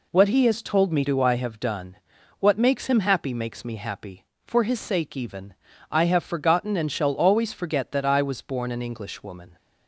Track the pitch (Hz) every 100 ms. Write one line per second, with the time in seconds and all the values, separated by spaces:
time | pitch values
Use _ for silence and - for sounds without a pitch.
0 | _ 185 196 262 247 214 - 202 196 156
1 | 139 135 127 123 123 110 120 101 92 90
2 | _ _ _ _ 202 202 247 269 - 247
3 | 180 190 143 120 113 - 120 110 110 101
4 | 101 92 _ _ _ 240 214 240 - 185
5 | 151 135 117 98 98 - _ - - 156
6 | 170 180 - 165 160 170 208 202 151 -
7 | 143 135 180 208 226 - 165 147 123 143
8 | 139 139 143 131 - 131 123 120 120 117
9 | 101 - 104 90 87 85 _ _